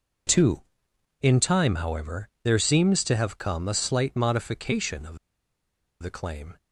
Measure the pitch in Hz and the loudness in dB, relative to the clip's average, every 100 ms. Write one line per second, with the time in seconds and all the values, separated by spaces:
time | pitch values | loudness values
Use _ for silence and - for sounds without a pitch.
0 | _ _ - - 151 73 _ _ _ _ | _ _ 0 4 4 2 _ _ _ _
1 | _ _ 135 127 - 185 147 87 82 80 | _ _ 4 4 4 2 2 0 -4 -6
2 | 73 85 107 _ 117 110 - 151 185 190 | -6 -10 -10 _ 2 2 4 4 4 2
3 | - 113 110 - 104 85 92 104 - 127 | 0 0 -2 -4 -6 -4 -2 -4 -2 -2
4 | 135 123 117 117 - 113 - 220 - 80 | -2 0 0 0 -4 -8 -2 -2 -4 -8
5 | 78 82 _ _ _ _ _ _ _ _ | -12 -16 _ _ _ _ _ _ _ _
6 | 90 - 87 76 76 85 _ | -12 -8 -10 -8 -12 -18 _